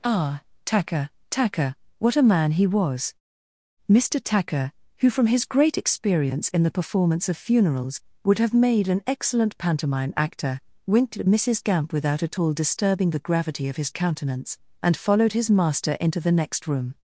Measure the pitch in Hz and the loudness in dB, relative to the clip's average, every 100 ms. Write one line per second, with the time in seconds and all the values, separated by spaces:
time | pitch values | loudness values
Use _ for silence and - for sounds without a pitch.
0 | 240 208 147 143 _ - - 214 - 156 | 0 -2 -2 -6 _ -14 -2 -2 0 -4
1 | 143 _ _ - 233 - 135 - - _ | -4 _ _ -2 -2 0 -4 -4 -20 _
2 | 233 294 247 175 156 160 196 208 165 127 | 0 4 4 4 2 2 2 2 -2 -4
3 | - _ _ _ _ _ _ _ - 214 | -8 _ _ _ _ _ _ _ 4 4
4 | - 285 - 214 - 147 135 _ - _ | 4 -4 0 -2 0 -4 -4 _ -20 _
5 | 254 247 226 247 - 254 311 349 - - | 0 2 2 2 0 2 2 0 -4 -4
6 | 208 170 139 135 - 170 165 - 165 180 | 0 0 0 -2 -2 0 0 -2 -2 0
7 | 175 165 - 165 - 240 185 131 127 - | 0 0 -4 -6 0 2 2 0 -4 -10
8 | - - 196 202 226 240 247 226 185 185 | -16 -6 0 2 2 2 2 2 0 -2
9 | 220 269 - 240 220 - 170 156 147 135 | -2 -4 -2 0 -2 -2 -2 -2 -2 -2
10 | 135 - 151 - 139 131 - - - 214 | -4 -2 -4 -4 -6 -6 -10 -14 0 0
11 | 254 202 185 214 - 226 - 175 151 151 | 0 -2 0 2 0 -2 0 -2 0 -2
12 | 147 151 165 - 165 151 156 - 196 190 | -2 -2 -4 -2 -2 0 -4 -2 -2 2
13 | 180 156 - 165 160 147 135 135 143 - | 0 -2 -2 -2 -2 -4 -6 -4 -6 -2
14 | 175 156 139 127 - - - - 175 165 | -2 -2 -4 -6 -8 -16 -18 -4 -2 0
15 | - 208 226 220 226 202 165 143 - 151 | 2 2 2 0 2 4 4 0 -2 0
16 | 165 160 165 170 151 - - 139 123 - | 0 0 2 2 0 -6 -4 -2 -4 -10
17 | _ | _